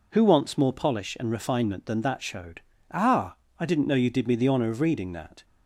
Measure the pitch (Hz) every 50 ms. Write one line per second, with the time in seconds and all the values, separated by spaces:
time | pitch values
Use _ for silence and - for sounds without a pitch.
0 | _ _ - 208 226 208 175 143 - - - - 139 131 123 - - 156 123 104
1 | 95 - - - 120 113 113 110 - - 131 120 120 104 98 90 - - 110 113
2 | 110 135 127 - - - - 95 87 85 82 - _ _ _ _ _ _ - 170
3 | 208 254 254 156 95 87 - _ _ _ _ _ 170 156 180 147 139 143 143 131
4 | 123 123 117 135 117 117 123 113 123 139 135 127 117 113 113 117 151 165 151 -
5 | 95 90 87 82 78 - - - _ _ _ _ _